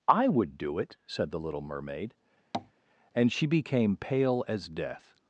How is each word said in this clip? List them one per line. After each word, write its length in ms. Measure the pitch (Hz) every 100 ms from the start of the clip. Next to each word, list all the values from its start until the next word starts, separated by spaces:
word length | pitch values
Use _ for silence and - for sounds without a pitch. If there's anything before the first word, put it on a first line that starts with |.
| -
"I 200 | 175 269
would 300 | 135 85 67
do 220 | 73 80
it," 180 | 123 -
said 260 | - - 80
the 80 | 80
little 220 | 80 73
mermaid, 520 | 73 71 71 71 104 _ _ _ _ - - _ _ _ _
and 180 | 120 120
she 140 | - 156
became 520 | 165 127 127 110 95
pale 480 | - 135 131 123 -
as 200 | 110 85
death. 480 | 80 69 - _ _